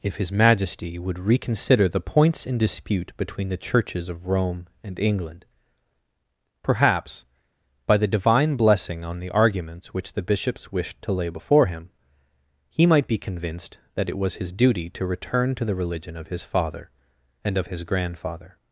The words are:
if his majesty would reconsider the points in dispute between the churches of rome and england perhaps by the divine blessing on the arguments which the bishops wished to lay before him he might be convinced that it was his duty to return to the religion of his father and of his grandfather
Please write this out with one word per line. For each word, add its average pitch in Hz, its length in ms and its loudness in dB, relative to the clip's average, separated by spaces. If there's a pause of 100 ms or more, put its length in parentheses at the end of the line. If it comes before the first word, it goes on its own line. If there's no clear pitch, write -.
if 101 160 -4
his 90 140 -2
majesty 98 640 2
would 87 220 -4
reconsider 110 680 2
the 90 140 0
points - 460 2
in 127 100 -2
dispute 107 600 -2
between - 320 -4
the 92 80 -2
churches 90 520 -2
of 87 180 -8
rome 90 400 0 (160)
and 95 140 -8
england 90 480 -2 (1160)
perhaps 113 640 0 (600)
by 107 120 6
the 104 100 2
divine 117 480 2
blessing 101 480 2
on 87 160 -6
the 87 100 -8
arguments 90 600 0
which - 220 -6
the 95 80 -4
bishops - 500 -4
wished - 300 -6
to 107 100 -4
lay 90 160 -2
before 131 380 2
him 85 240 -8 (800)
he - 180 2
might 156 200 4
be 110 120 0
convinced 85 600 -8 (160)
that 98 160 -2
it - 80 -4
was 95 180 -2
his 90 160 -6
duty 98 380 2
to - 160 -6
return 123 480 -2
to 123 100 -4
the 104 120 -2
religion 87 400 -6
of 82 120 -10
his 87 140 -6
father 82 480 -4 (540)
and 98 140 -2
of 92 100 -2
his 87 160 -8
grandfather 87 760 -6 (140)